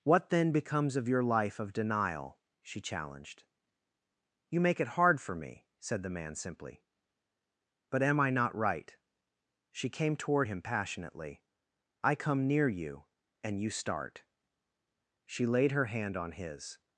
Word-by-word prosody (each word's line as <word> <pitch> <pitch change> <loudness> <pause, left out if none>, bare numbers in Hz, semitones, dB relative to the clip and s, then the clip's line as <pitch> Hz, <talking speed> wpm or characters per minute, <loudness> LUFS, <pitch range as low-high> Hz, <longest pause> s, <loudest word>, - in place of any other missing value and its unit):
"What 170 +6 +6
then 165 -2 +5
becomes 150 -2 +1
of 130 -4 -1
your 125 0 +3
life 110 -3 +2
of 105 -2 -6
denial?" 100 -11 -1 0.2
she - - -10
challenged. 70 -1 -8 1.1
"You 170 - +1
make 175 -1 +4
it 130 -7 -2
hard 175 -4 +7
for 95 - -7
me," 80 - -12
said - - -4
the 95 - -6
man, 80 -4 -7
simply. - - -10 1.1
"But 130 - +1
am 145 +2 +5
I 140 -2 +5
not 120 -3 +2
right?" 105 -2 -2 0.7
She 130 - -4
came 155 +4 0
toward 145 -2 +1
him 100 -5 -6
passionately. 75 -3 -5 0.6
"I - - +4
come 140 -3 0
near 145 0 +4
you, 75 - -7 0.4
and 100 -2 -4
you 110 +1 -2
start." - - -5 1.0
She 125 - -2
laid 125 +4 +4
her 140 -2 +2
hand 105 -3 -4
on 85 -2 -5
his. - - -10
120 Hz, 150 wpm, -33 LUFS, 95-145 Hz, 1.1 s, hard